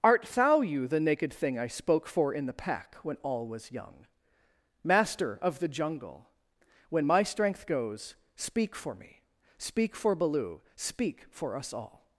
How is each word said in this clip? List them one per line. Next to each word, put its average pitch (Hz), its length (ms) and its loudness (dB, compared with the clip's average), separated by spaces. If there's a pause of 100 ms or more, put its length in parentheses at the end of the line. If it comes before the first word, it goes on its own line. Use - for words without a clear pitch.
"Art 226 220 6
THOU 285 380 4
you 143 240 0
the 156 120 2
naked 156 320 2
thing 131 280 -2
I 120 80 -2
spoke 160 400 0
for 139 260 2
in 143 140 -4
the 127 60 -6
Pack - 500 -6
when 151 140 -6
all 120 300 -4
was 113 240 -10
young? - 360 -12 (760)
Master 175 580 2
of 170 180 0
the 175 80 0
Jungle, 139 600 -6 (640)
when 160 160 2
my 170 180 6
strength 202 440 0
goes, 117 500 -4 (200)
speak - 380 -2
for 131 200 -8
me - 260 -20 (400)
speak - 340 -2
for 202 220 2
Baloo 147 460 0 (120)
speak - 560 -6
for 123 260 -6
us 139 180 -10
all! 110 320 -12 (120)